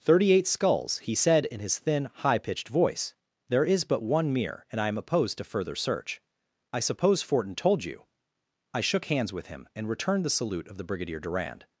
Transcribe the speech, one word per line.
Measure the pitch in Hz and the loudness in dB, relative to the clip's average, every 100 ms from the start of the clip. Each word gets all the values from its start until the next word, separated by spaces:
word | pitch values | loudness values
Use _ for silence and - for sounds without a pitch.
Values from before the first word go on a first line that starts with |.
"Thirty | - 175 202 | 6 6 8
eight | 190 180 | 6 4
skulls," | - 185 87 64 - | 0 2 2 0 -6
he | - | -2
said | 107 170 160 | 0 4 4
in | 131 110 | 2 -6
his | 101 - | -6 -2
thin, | - 147 | 0 0
high | 139 - 143 117 | -2 -2 2 2
pitched | - 92 - | 0 -6 -2
voice; | 135 147 - - _ _ _ _ | 2 2 2 -10 _ _ _ _
"there | 123 | 2
is | 156 190 | 4 0
but | - 131 | 2 0
one | 113 151 156 | 2 0 2
mere, | 131 90 - _ | 0 -2 -6 _
and | 110 | -2
I | 107 | -2
am | 107 | -2
opposed | - 170 117 - | 0 0 2 -2
to | |
further | - 107 95 | -6 -4 -4
search. | - - 85 - - _ _ _ _ _ | -4 -2 -2 -4 -12 _ _ _ _ _
I | 123 | -6
suppose | - 131 190 196 | -4 -2 0 0
Fortin | - 135 98 | 0 -2 -2
told | 90 180 190 | -2 0 0
you?" | 85 62 _ _ _ _ _ _ _ | -4 -12 _ _ _ _ _ _ _
I | 123 | -4
shook | - 196 | -2 -2
hands | - 143 107 | 0 -2 -2
with | 92 | -6
him, | - 71 62 | -10 -14 -12
and | - 110 | -8 -6
returned | 113 - 196 | -4 -2 0
the | 160 | 0
salute | - 113 90 - | -2 -2 -4 -6
of | 95 | -12
the | |
Brigadier | 85 95 85 80 | -6 -4 -4 -6
Durand. | 82 92 78 - - _ | -4 -4 -4 -10 -20 _